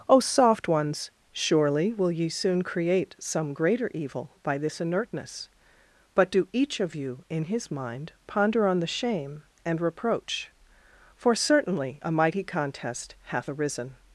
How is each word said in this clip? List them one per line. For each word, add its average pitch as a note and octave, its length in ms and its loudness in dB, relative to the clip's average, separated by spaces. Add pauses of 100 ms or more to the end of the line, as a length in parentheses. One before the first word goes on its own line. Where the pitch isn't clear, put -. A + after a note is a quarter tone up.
O C4+ 100 10
soft A#3+ 480 4
ones! D3+ 440 -2 (220)
surely D#3 600 2
will F#3+ 180 0
ye E3 160 -2
soon F3+ 340 0
create F3+ 580 0
some D#3 340 -4
greater G3 420 0
evil C3 380 -6 (100)
by C#3+ 160 -2
this D3 220 -4
inertness: F3 680 -4 (680)
but F#3 160 4
do F#3+ 220 2
each C4+ 280 -2
of E3 160 -4
you C3+ 320 -6
in D#3 160 -4
his G#3+ 260 -6
mind C3+ 440 -8 (120)
ponder G#3+ 400 2
on F#3 140 4
the E3+ 80 -2
shame D3+ 560 -4 (220)
and E3 160 -2
reproach; - 680 -4 (680)
for A#3 180 4
certainly D3 640 2
a E3 100 -4
mighty D#3+ 340 2
contest C#3 800 -6
hath B2+ 280 -6
arisen. C#3 480 -4 (180)